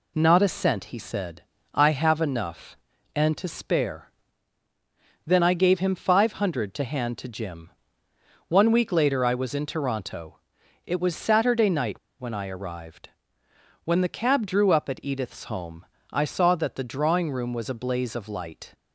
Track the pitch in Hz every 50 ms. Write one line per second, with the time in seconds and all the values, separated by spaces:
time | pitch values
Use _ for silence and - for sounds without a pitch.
0 | _ _ _ 156 160 160 170 185 202 185 - - - 165 117 98 - - - 113
1 | - - - 104 92 87 82 - _ _ _ _ _ _ - - 147 151 151 131
2 | 160 160 160 151 165 147 131 120 98 82 80 - - - - _ _ _ _ _
3 | _ _ _ 147 151 156 156 - - 165 - - - _ 180 151 123 98 78 82
4 | - _ _ _ _ _ _ _ _ _ _ _ _ _ _ _ _ _ _ _
5 | _ _ _ _ _ 151 180 180 170 175 185 165 185 180 185 - 185 190 190 -
6 | - - 180 190 214 226 - - 208 190 147 131 107 98 _ - 139 117 147 139
7 | 120 120 120 - - 123 110 - 113 95 85 82 82 82 _ _ _ _ _ _
8 | _ _ _ _ _ _ _ _ _ _ 165 190 214 226 226 240 233 - 180 165
9 | 151 143 139 131 127 120 127 123 131 123 - 143 147 - - 165 143 131 113 107
10 | 92 - - 87 82 78 - _ _ _ _ _ _ _ _ _ _ - 180 170
11 | 180 180 170 - - - 214 220 226 247 240 214 220 202 175 151 127 110 95 -
12 | _ _ _ _ 127 120 113 104 98 98 95 90 98 90 85 85 82 82 - -
13 | - - _ _ _ _ _ _ _ _ _ _ _ _ _ _ _ - 170 180
14 | 180 180 - - 226 247 277 262 220 180 185 202 208 196 170 151 _ - 131 -
15 | - 139 139 127 131 - - - - - 113 95 87 85 82 82 - _ _ _
16 | _ _ - 135 151 - - - 180 175 180 156 156 131 _ - 131 120 - 131
17 | 151 156 170 180 175 156 135 127 123 123 120 120 113 135 123 113 127 127 127 127
18 | 127 117 - 120 101 107 104 92 87 85 78 _ - - - _ _ _